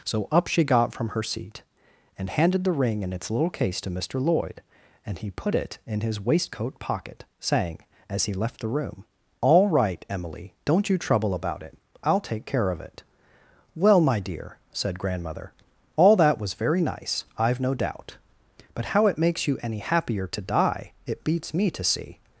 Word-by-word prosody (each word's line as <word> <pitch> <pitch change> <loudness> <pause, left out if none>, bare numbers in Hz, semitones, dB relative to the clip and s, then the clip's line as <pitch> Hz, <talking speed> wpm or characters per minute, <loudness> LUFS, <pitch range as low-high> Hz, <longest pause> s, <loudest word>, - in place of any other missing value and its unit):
So 105 -3 -2
up 170 +3 +4
she 165 - +3
got 125 -5 +3
from 115 - -4
her 110 +1 -3
seat, - - -6 0.5
and 95 -1 -5
handed 180 - +3
the 190 - +2
ring 120 - 0
in 95 0 -4
its 90 +3 -6
little 155 +10 +1
case 95 - -2
to - - -6
Mister 90 +8 -4
Lloyd, 160 +5 0 0.4
and 100 - -6
he 105 -2 -7
put - - -3
it - - -3
in 105 -2 -4
his 110 -1 -2
waistcoat 160 - -1
pocket, - - -6
saying, 85 -2 0 0.3
as - - +1
he 105 - -3
left 110 +5 -4
the 110 - -4
room, 120 -6 -4 0.4
"All 170 - +7
right, 110 - +2
Emily, 90 -1 -8
don't 195 +8 +3
you 190 - +4
trouble 110 - +1
about - - -4
it; - - -15 0.3
I'll - - +3
take 110 -1 -7
care 115 -9 +1
of 85 - -6
it."' - - -16 0.7
'Well, 195 +2 +7
my 135 -8 +3
dear,' 95 -4 -9
said 95 -2 -3
grandmother, 90 -4 -5 0.4
'all 195 +7 +9
that 150 - +5
was 100 -3 -4
very 160 - +1
nice, 165 - -2
I've 120 +3 +2
no 130 +1 0
doubt; - - -5 0.6
but 120 - -5
how 210 +2 +4
it 195 -6 +2
makes 170 0 +1
you 140 - 0
any 115 -2 -4
happier 115 - 0
to 105 +3 -6
die, 105 +2 0
it - - -6
beats 160 0 -2
me 195 +4 +2
to 95 - -8
see.' 85 -2 0
115 Hz, 195 wpm, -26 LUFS, 95-160 Hz, 0.7 s, all